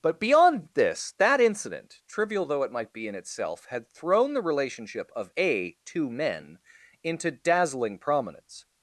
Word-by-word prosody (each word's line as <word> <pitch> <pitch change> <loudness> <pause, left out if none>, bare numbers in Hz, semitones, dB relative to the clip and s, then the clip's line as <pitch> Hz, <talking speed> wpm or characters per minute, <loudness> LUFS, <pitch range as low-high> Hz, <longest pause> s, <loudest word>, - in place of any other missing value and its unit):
But 160 0 0
beyond 310 +10 +6
this, - - 0
that 280 - +6
incident, 225 -3 0
trivial 210 -3 -2
though 145 -3 -1
it - - -4
might 115 -3 -6
be 110 0 -9
in 105 - -8
itself, - - -8
had 120 -1 -9
thrown 225 - +2
the 260 - 0
relationship 140 - -4
of - - -8
a 90 -1 0
two 155 -6 -4
men 80 -8 -5 0.4
into 165 +1 -3
dazzling 145 - 0
prominence. 145 -2 -4
160 Hz, 155 wpm, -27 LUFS, -, 0.4 s, beyond